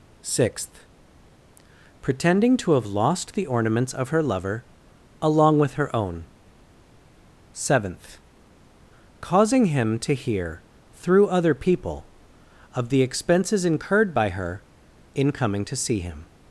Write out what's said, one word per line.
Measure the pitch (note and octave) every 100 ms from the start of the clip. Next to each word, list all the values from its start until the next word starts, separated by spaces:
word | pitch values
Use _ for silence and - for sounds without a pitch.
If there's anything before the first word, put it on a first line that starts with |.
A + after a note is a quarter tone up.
| - -
Sixth. | - - A2+ - - - - - - - - - _ - - - - -
Pretending | - C3 E3+ F#3+ A#3+ B3+
to | -
have | C#3
lost | G#2 G2+ A#2+ F3+ -
the | - F3+
ornaments | A#2+ A2+ A2+ B2+
of | - C3
her | D#3+
lover | D3 F#2+ F#2+ A2 - - - - - -
along | D#3 D#3 D#3 D3+
with | C#3+
her | - C#3
own. | A#2 G2 E2+ E2+ - - - - - _ - _ - - _ -
Seventh. | - - C#3 G2 E2 - - _ _ - _ _ _ - - - -
Causing | - F3+ G#3+ C4 G#3
him | C#3+ A2 A2+
to | -
hear | C3+ - G2+ E2+ D#2 - - _
through | - E3+ F#3+ G3+
other | F#3 E3+
people | C3+ - F3+ F#2 D2 - - - - - - -
of | - A#2+
the | C3+
expenses | C3 - - F3 F#3 G#3
incurred | F3 D3+ - G3+ G#3+
by | C3+ G#2
her | F#2 F2 F#2 - _ - - -
in | - C#3
coming | - A#2+ G2+
to | G2+
see | C3 - G#2+
him. | E2+ D2+ D#2+ - -